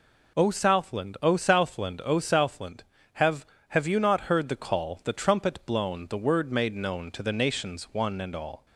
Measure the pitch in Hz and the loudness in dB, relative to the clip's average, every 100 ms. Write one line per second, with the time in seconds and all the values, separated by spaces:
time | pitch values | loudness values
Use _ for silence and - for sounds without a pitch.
0 | _ _ _ - 196 196 196 190 - 110 | _ _ _ 2 2 4 2 2 0 -6
1 | 95 98 156 180 - 180 170 - 95 90 | -6 0 2 4 4 4 4 -2 -6 -4
2 | 120 160 - 160 147 - 90 87 - _ | -2 -2 2 2 2 -2 -14 -14 -20 _
3 | _ - 160 151 - _ _ 160 151 208 | _ 2 2 2 -12 _ _ -2 2 2
4 | 208 190 - 170 139 131 - 90 80 90 | 2 2 2 0 0 -6 -2 -2 -2 -6
5 | - - - 202 185 - - 113 98 87 | -6 0 2 2 0 -6 -4 -2 -2 -4
6 | 87 104 117 165 143 123 117 101 98 87 | -6 -4 0 0 0 0 -2 -2 -4 -4
7 | 85 - 104 107 131 - 98 87 - 107 | -6 -6 -4 0 0 -2 -8 -10 -8 -4
8 | 110 95 92 82 76 - _ | -4 -4 -8 -8 -10 -14 _